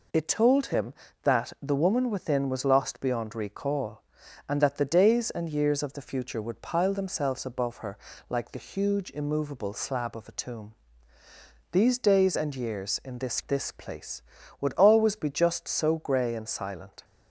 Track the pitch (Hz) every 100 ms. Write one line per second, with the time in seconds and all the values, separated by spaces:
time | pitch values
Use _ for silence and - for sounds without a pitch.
0 | _ 160 - - 233 269 - 113 107 -
1 | - _ - 123 117 - 139 143 175 233
2 | 254 208 - 143 139 131 139 135 139 -
3 | 135 120 110 113 104 - 139 147 110 110
4 | _ _ - - - 147 139 - 139 175
5 | 208 240 220 - 165 147 147 143 143 -
6 | - 131 123 117 110 113 - 165 190 196
7 | 190 - 143 127 127 127 120 - 107 101
8 | - - _ 120 117 127 - - 202 202
9 | 190 - 147 151 147 139 101 101 - 131
10 | 120 117 - - - 117 104 110 _ _
11 | _ _ - - - _ _ 180 240 247
12 | 208 196 190 147 151 135 117 101 98 -
13 | 135 123 127 - - 139 - - - 78
14 | - - _ - - - 139 - 202 220
15 | 220 - 151 - 170 - - - 156 160
16 | 151 131 120 117 110 - 101 90 92 -
17 | _ _ _